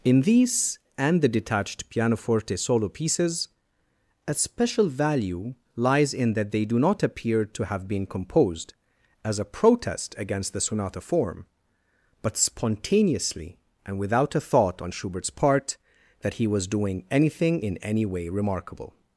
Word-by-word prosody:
In 130 +2 +6
these 245 - +4 0.2
and 160 +6 +3
the 140 - +6
detached 110 -4 -2
pianoforte 115 -2 0
solo 105 +2 +1
pieces 165 +2 0 0.8
a - - -1
special 240 -3 +2
value 130 - -2 0.2
lies 135 +4 +3
in 120 -4 0
that 105 -1 -2
they 105 0 0
do 120 +2 +1
not 195 +10 +2
appear 110 -1 0
to 105 - -6
have 100 -2 -6
been 100 -2 -4
composed 90 -4 0 0.5
as 110 -1 -2
a 105 - -3
protest 225 - +2
against 100 -2 -4
the 100 - -5
sonata 100 -1 -2
form, - - -2 0.8
but - - -3
spontaneously 140 - +1 0.3
and 100 0 -7
without 120 +10 +1
a - - +4
thought 90 -9 +2
on 90 0 -7
Schubert's 95 -2 -5
part 140 -2 +2 0.5
that - - -3
he 115 - 0
was 100 -3 0
doing 100 -3 -2
anything 155 +4 +3
in 100 - -4
any 110 +1 -1
way 90 -3 -5
remarkable. 100 -1 -5
110 Hz, 145 wpm, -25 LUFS, 100-145 Hz, 0.8 s, In